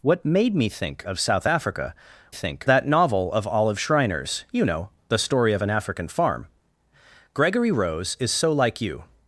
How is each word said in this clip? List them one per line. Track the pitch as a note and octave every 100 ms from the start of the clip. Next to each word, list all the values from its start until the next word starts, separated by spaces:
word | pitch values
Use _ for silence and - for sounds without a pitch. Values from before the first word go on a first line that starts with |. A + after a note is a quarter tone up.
"What | C3+ F3
made | D3 F3 A#3+
me | F#3+ A2+
think | - D#2+ C#2
of | - F#2
South | - G2
Africa | - D#3+ G#2+ - C2 - - - _
think | - F2 C#2 -
that | C3 C#3
novel | D3+ E3+ G2 F#2
of | G#2+ G2+
Olive | G#2+ A2 G2+
Schreiner's, | - D3+ A#2+ D#2 C#2 - -
you | B3
know | F3 E2 F#2 _ _
'The | A2+
Story | - C3+ A2+
of | G2+
an | G2+
African | G#2+ - F#2+ E2
Farm.' | - E3 B1 A#1+ _ _ _ _ _ - - _
Gregory | - D#3+ A#3 A#3
Rose | C#3 F2+ D#2+ F#2+ -
is | B2+
so | - D#3+
like | D3 A#2+ -
you." | G#2 B1+ - _